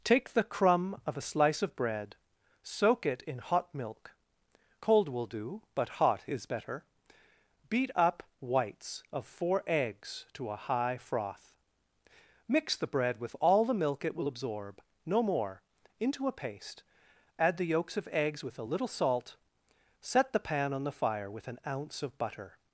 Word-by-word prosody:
Take 240 +2 +5
the 225 - +5
crumb 185 0 +4
of - - -3
a 140 - -5
slice 150 +1 +3
of 200 - -1
bread, 105 -4 -3 0.5
soak 230 +4 +3
it 125 - 0
in - - -6
hot 175 +7 +1
milk 120 -6 -9 0.7
(cold 215 -2 +6
will 120 -3 -4
do, 115 - -8
but - - -2
hot - - +5
is - - -5
better), - - -6 0.8
beat 260 +4 +2
up 175 0 +4 0.2
whites 125 -4 -2
of - - -5
four 185 +3 0
eggs 125 -11 -1
to - - -6
a 105 - -5
high 125 +3 0
froth; 100 -4 -5 0.9
mix 305 +6 +3
the - - -2
bread 125 -5 +1
with 120 -1 -8
all 190 +7 +7
the 260 +1 +1
milk 150 -6 0
it 160 - -1
will 145 - -1
absorb, 105 -7 -6 0.2
no 210 +8 +4
more, 105 - -1 0.4
into 270 +4 0
a - - +1
paste, 100 - -9 0.5
add 165 +2 +5
the 180 - -1
yolks 165 +2 0
of 205 - -2
eggs 150 -2 0
with 125 -3 -8
a 115 - -6
little 240 - -2
salt, 125 - 0 0.6
set 260 +1 +3
the 215 - +3
pan 140 -6 -1
on 135 0 -3
the 145 -1 -5
fire 105 -2 -1
with 110 +2 -12
an 125 -1 -9
ounce 140 +3 -5
of 140 -4 -6
butter. - - -6
150 Hz, 170 wpm, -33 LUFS, 120-195 Hz, 0.9 s, all